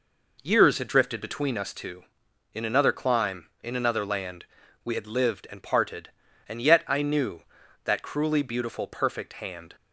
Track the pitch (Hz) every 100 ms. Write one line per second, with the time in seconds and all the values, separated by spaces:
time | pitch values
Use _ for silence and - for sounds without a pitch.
0 | _ _ _ _ 147 226 170 - 120 139
1 | - 113 107 - 143 110 98 - 95 90
2 | _ _ _ _ _ 113 113 123 135 -
3 | 131 120 101 92 - _ 120 123 123 110
4 | 101 101 92 90 - _ - _ 120 113
5 | 107 120 127 101 - - - 123 110 87
6 | - _ _ _ - 117 131 165 - 143
7 | 147 147 120 85 _ - - _ - 104
8 | - 147 156 151 131 120 117 - 101 -
9 | 131 - 98 - 101 87 85 - _